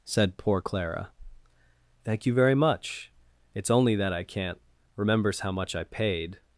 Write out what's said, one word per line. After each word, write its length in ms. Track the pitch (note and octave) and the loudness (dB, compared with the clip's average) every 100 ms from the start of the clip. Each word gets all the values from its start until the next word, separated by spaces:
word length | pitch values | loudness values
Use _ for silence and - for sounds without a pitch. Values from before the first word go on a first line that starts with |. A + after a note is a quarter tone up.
said 340 | - - G2+ - | -2 0 0 0
poor 240 | - F#2+ | 0 0
Clara. 520 | - G2 E2+ E2+ - - - - _ _ _ _ _ _ | 0 -4 -4 -6 -8 -14 -18 -18 _ _ _ _ _ _
"Thank 220 | - A2 | -4 -2
you 80 | B2+ | 2
very 220 | A#2+ C3 | 4 4
much. 560 | C3+ D#3 G#2 - - - _ _ _ _ | 6 2 0 -6 -12 -16 _ _ _ _
It's 160 | - - | -8 2
only 260 | A#2 B2+ | 4 4
that 180 | G#2 G2 | 2 0
I 100 | F2 | -4
can't 360 | F2 G#2 F#2 E2+ _ _ _ | -6 -6 -6 -8 _ _ _
remembers 460 | - G#2 A2 G2+ - | -2 2 2 2 -2
how 100 | G2 | -4
much 240 | F#2 F#2 | -4 -4
I 80 | F2 | -6
paid!" 560 | E2 - G#2 E2+ E2+ F#2+ _ | -8 -4 -2 -2 -6 -12 _